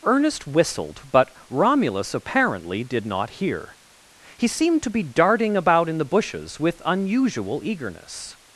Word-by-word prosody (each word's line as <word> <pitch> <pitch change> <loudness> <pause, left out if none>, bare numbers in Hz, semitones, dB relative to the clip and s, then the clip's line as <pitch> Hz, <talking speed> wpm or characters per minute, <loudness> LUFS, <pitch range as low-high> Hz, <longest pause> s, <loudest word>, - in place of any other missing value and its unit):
Ernest 285 - +2
whistled, 160 +2 -1
but 130 -1 +5 0.2
Romulus - - +2
apparently 90 +4 -1
did 120 -3 -4
not 95 -4 -4
hear. - - -6 0.6
He 240 - +2
seemed 320 +6 +2
to 255 - -2
be 225 -1 -1
darting 210 - +3
about 170 -3 +4
in 160 - -3
the 155 - -1
bushes 140 - -2
with 170 +2 -1
unusual 195 - -1
eagerness. 115 - -9
170 Hz, 140 wpm, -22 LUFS, -, 0.6 s, but